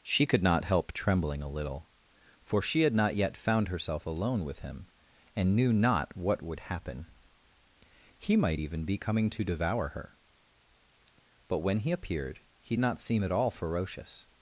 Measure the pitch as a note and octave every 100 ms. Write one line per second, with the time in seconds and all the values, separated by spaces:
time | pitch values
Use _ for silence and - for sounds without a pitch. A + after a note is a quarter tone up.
0 | - - D3 A2+ F2+ E2+ - F2+ - -
1 | - F#2 D#2 C#2+ C#2+ D2+ D2 C2+ - _
2 | _ _ - _ - G#2 - D#3+ D#3 A2
3 | G#2+ G2+ G2 - - A2 G2 F2 - D#2
4 | - D#2+ A2 A#2+ D2 C#2 C#2 C2 - _
5 | _ _ _ - F#2 G#2+ B2+ A2 A#2+ F#2+
6 | - - F2 G2+ D#2+ D#2+ - F2 - B1+
7 | E2 - _ _ _ _ _ _ - -
8 | - _ - G#3+ A2 D2+ D2+ D#2+ D#2+ G2+
9 | - G#2+ G#2+ - F#2 E2 E2+ A2+ D#2 -
10 | - _ _ _ _ _ _ _ _ _
11 | - _ _ _ _ F2 F#2 G#2+ A#2+ F3+
12 | - D#2+ C2 - _ _ - A2+ B2 -
13 | - A2+ F#2 F#2 B2 - E2+ E2+ F#2+ -
14 | C#2 - - _